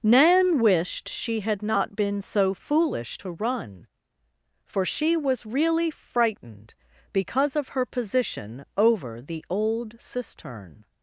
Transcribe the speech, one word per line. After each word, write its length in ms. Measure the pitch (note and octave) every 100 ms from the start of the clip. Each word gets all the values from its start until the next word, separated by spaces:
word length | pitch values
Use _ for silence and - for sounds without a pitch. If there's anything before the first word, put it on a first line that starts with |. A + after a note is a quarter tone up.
Nan 560 | G#3+ B3 D#4+ F#4 F#4 D4+
wished 480 | A3 F3 F#3 - -
she 340 | - - A3+
had 200 | G3 G3+
not 340 | G#3 G#3 -
been 260 | G3 G3+ G3+
so 320 | - G#3 G3
foolish 680 | G3 - D4+ E4 C3+ A#2+ -
to 160 | F#3+
run, 540 | E3+ A3 B3+ A#2+ F#2 - _ _ _ _ _ _ _
for 200 | _ G3
she 320 | F3+ - D#4 E4+
was 280 | C#4+ B3+
really 460 | G#3+ B3+ E4 E4 E4
frightened 840 | - _ A#3+ A#3 G#3 A#2+ G#2 G2+ - _ _ _
because 440 | G3 F3+ C4 C#4+ D4+
of 120 | C4+
her 160 | C4+
position 800 | B3+ B3+ G#3+ B3+ - - G#2+ A#2+ - -
over 440 | A3+ G#3+ C3 A2+
the 240 | D3 D#3+ -
old 500 | G3 G#3+ A3+ A3+ A3+
cistern. 840 | - B3+ A#3+ - D3 A2+ F#2 D#2 - _